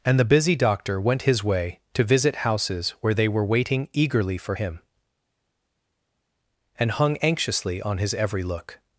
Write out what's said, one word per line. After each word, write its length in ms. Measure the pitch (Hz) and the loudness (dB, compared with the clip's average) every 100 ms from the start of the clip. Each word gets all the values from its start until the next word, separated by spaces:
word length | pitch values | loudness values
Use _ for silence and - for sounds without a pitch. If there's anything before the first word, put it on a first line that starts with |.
And 160 | - 131 | 2 2
the 60 | |
busy 300 | 113 147 156 | 6 4 4
doctor 440 | 156 120 101 - 98 | 2 2 0 -4 -2
went 240 | 107 127 | 0 2
his 200 | - 117 | 2 2
way 360 | 101 92 87 - _ | 0 -2 -2 -10 _
to 100 | - | -2
visit 340 | 110 127 143 - | 2 4 2 0
houses 580 | 120 107 - 90 87 - | -2 -2 -4 -4 -6 -4
where 120 | 107 | -2
they 140 | 107 107 | 2 2
were 180 | 107 | 0
waiting 420 | 101 117 127 131 139 | 0 0 0 -4 -2
eagerly 440 | 147 151 123 95 92 | -2 0 0 0 -4
for 180 | - | -6
him, 260 | 98 98 82 _ _ _ _ _ _ _ _ _ _ _ _ _ _ _ _ _ _ _ - | -4 -4 -8 _ _ _ _ _ _ _ _ _ _ _ _ _ _ _ _ _ _ _ -4
and 100 | 117 | -2
hung 280 | - 147 | 2 0
anxiously 640 | 147 156 165 - - 98 92 | 2 -2 0 -4 -4 -4 -4
on 160 | 104 95 | -4 -2
his 160 | 104 | -2
every 300 | - 107 98 | -2 -2 -2
look. 360 | 90 85 - - _ | -4 -6 -8 -20 _